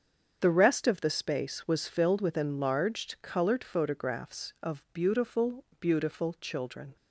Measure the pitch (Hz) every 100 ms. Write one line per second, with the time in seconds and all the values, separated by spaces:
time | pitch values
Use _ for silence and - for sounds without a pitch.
0 | _ _ _ _ 180 170 214 - - 185
1 | 156 - - 139 135 - - 160 - -
2 | 170 202 190 160 147 139 139 135 196 226
3 | - - - 185 175 254 - 180 151 143
4 | 127 120 - - - _ 165 147 _ 170
5 | 180 220 240 - 240 247 _ _ 175 160
6 | 151 - 165 170 - 147 127 131 139 -
7 | _